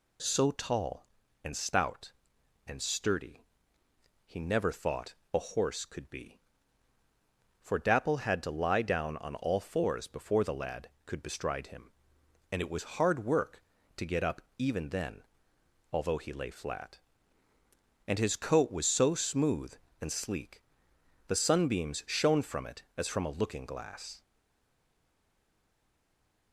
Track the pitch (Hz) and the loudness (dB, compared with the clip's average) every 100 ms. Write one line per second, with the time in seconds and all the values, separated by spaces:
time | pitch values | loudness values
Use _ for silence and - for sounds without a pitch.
0 | _ _ - - 139 - - 117 71 - | _ _ -2 2 2 0 -2 0 0 -8
1 | _ _ _ _ - - - 95 71 - | _ _ _ _ -10 -6 2 2 2 -4
2 | - _ _ _ _ _ - 69 - - | -20 _ _ _ _ _ -14 -8 -4 0
3 | 107 92 - - _ _ _ _ _ _ | 2 0 -2 -18 _ _ _ _ _ _
4 | _ _ _ 90 82 107 98 - 82 64 | _ _ _ -6 0 2 2 0 -2 -2
5 | 62 - _ - - - 85 - - - | -6 -18 _ -2 0 0 0 -2 -10 -12
6 | 67 65 - - _ _ _ _ _ _ | -12 -14 -14 -20 _ _ _ _ _ _
7 | _ _ _ _ _ _ - 92 104 120 | _ _ _ _ _ _ -2 0 4 4
8 | - 147 120 90 85 78 85 101 107 87 | 4 -2 0 0 -2 0 2 2 2 0
9 | 78 76 73 71 80 95 - 160 113 62 | 0 -6 -8 -6 0 0 0 0 0 -2
10 | - - - 104 104 69 67 62 - _ | -6 -14 2 2 2 -2 -4 -8 -14 _
11 | - 82 87 - 80 71 71 67 - _ | -10 -8 -6 -4 -2 -2 -6 -16 -16 _
12 | _ _ _ _ _ 92 85 82 - - | _ _ _ _ _ -2 -2 -4 -6 2
13 | 170 151 107 147 - - _ _ _ - | 2 2 2 0 0 -10 _ _ _ -8
14 | 85 85 87 - _ - 131 107 76 92 | -2 0 0 -2 _ -2 -2 0 -2 -4
15 | 73 52 - _ _ _ _ _ _ 82 | -4 -8 -20 _ _ _ _ _ _ -2
16 | 78 78 - 69 64 - - 50 - - | 0 -2 -4 -8 -8 -8 -8 -6 -10 -18
17 | _ _ _ _ _ _ _ _ _ _ | _ _ _ _ _ _ _ _ _ _
18 | - 101 110 - - 156 143 85 - - | -2 0 2 0 4 4 4 0 0 4
19 | 135 165 - 135 151 85 64 - _ _ | 4 4 0 2 2 0 -4 -14 _ _
20 | 80 - - 92 - - _ _ _ _ | -6 -6 -4 -4 -6 -20 _ _ _ _
21 | _ _ - - - 170 160 98 78 73 | _ _ -2 0 4 4 6 2 0 -6
22 | - - 151 156 131 73 62 - _ - | -4 4 6 6 2 -4 -6 -12 _ -6
23 | - 101 82 76 110 69 64 64 55 - | -2 0 -2 0 -2 -2 -8 -10 -10 -12
24 | - - _ _ _ _ _ _ _ _ | -16 -16 _ _ _ _ _ _ _ _
25 | _ _ _ _ _ _ _ _ _ _ | _ _ _ _ _ _ _ _ _ _
26 | _ _ _ _ _ | _ _ _ _ _